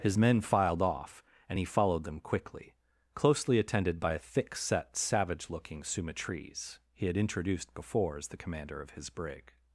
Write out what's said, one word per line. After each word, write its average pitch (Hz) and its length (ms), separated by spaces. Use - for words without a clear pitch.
His 101 160
men 113 240
filed 92 420
off, 76 440
and 95 100
he 90 80
followed 90 380
them 78 160
quickly, - 560
closely 139 420
attended 90 420
by 82 140
a 78 60
thick - 360
set, - 400
savage 87 540
looking 76 320
Sumatrese - 960
he 95 140
had 87 100
introduced 95 560
before 85 440
as 73 100
the - 100
commander 76 460
of 71 100
his - 160
brig. 73 460